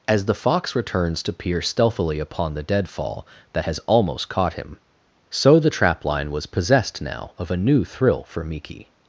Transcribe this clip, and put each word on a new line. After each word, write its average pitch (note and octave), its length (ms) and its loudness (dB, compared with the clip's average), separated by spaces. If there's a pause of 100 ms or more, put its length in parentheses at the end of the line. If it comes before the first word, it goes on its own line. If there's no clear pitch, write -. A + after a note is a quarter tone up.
As G#2 180 2
the G#2 80 0
fox - 420 -2
returns F2 480 -2
to - 100 -4
peer F2 280 -4
stealthily F2 580 0
upon D#2 340 -4
the D2+ 100 -6
deadfall E2+ 640 -4 (260)
that D#2+ 120 -2
has D#2 160 -4
almost F#2+ 500 2
caught F2+ 240 0
him, - 260 -12 (500)
so D3+ 300 6
the D3 100 2
trapline D2+ 600 0
was D2+ 160 -4
possessed G#2 560 0
now - 360 -8
of F2+ 140 -6
a F2+ 60 0
new A#2 260 4
thrill F#2+ 400 0
for - 200 -8
Miki. - 480 -10 (160)